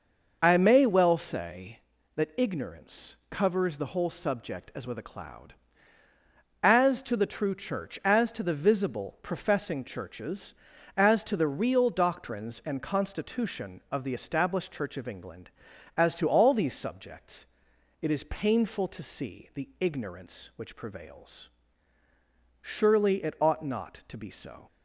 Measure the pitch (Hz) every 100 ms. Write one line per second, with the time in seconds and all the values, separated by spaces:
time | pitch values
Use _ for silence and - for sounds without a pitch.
0 | _ _ _ _ 170 175 190 254 262 185
1 | 175 170 - 104 85 90 92 117 _ _
2 | _ - 156 - 247 170 101 80 - -
3 | - - _ - 190 185 185 143 143 185
4 | 175 - 156 123 - 92 - 143 123 117
5 | - 104 76 58 67 - _ _ _ _
6 | _ _ _ _ _ _ 185 233 269 254
7 | - 226 202 - 202 185 - 117 85 -
8 | 196 214 233 - 175 147 175 214 185 110
9 | 98 - - 156 - 202 - 147 123 -
10 | 92 - 117 202 - _ - - - -
11 | 202 220 - 180 156 139 247 254 247 180
12 | 175 - - 104 110 113 156 135 - 196
13 | 196 - - - 233 - 98 90 _ 139
14 | 131 120 - 160 175 180 - - 143 -
15 | 120 98 90 87 90 _ - - - -
16 | 170 - 151 151 240 240 143 - 110 92
17 | 95 - - - - _ _ _ _ _
18 | 156 151 - - 208 226 214 - 185 -
19 | 143 - 120 90 - - 135 _ 180 143
20 | 104 90 90 - - - 110 - 113 92
21 | 78 71 - - - _ _ _ _ _
22 | _ _ _ _ _ _ - - 214 214
23 | 208 196 156 - 156 - 127 117 90 -
24 | - 113 104 - 71 - - _